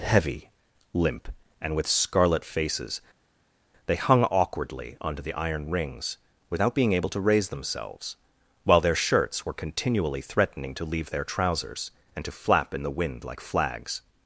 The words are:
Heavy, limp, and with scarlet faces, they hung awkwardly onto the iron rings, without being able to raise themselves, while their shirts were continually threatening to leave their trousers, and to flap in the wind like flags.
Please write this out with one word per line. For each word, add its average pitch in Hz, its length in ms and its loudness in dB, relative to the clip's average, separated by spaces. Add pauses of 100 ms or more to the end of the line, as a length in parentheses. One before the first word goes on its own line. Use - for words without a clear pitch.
Heavy, 76 460 2 (460)
limp, 78 360 0 (300)
and 78 140 -4
with 78 100 0
scarlet 87 580 2
faces, - 580 -4 (840)
they 85 120 2
hung 127 260 6
awkwardly 69 760 -2
onto 76 200 -4
the 71 120 -6
iron 78 360 -4
rings, 73 480 -4 (320)
without 85 240 2
being 120 200 4
able 90 160 2
to - 100 -4
raise 104 300 4
themselves, 55 680 -8 (480)
while 87 160 8
their 82 160 4
shirts - 500 0
were 80 80 -6
continually 80 680 -2
threatening 69 520 0
to 82 120 -6
leave 80 240 -4
their 71 160 -4
trousers, - 680 -2 (240)
and 80 80 -6
to 87 80 -6
flap 85 420 2
in 71 80 -6
the 71 160 -4
wind 69 280 -2
like 65 160 -10
flags. 64 640 -4 (220)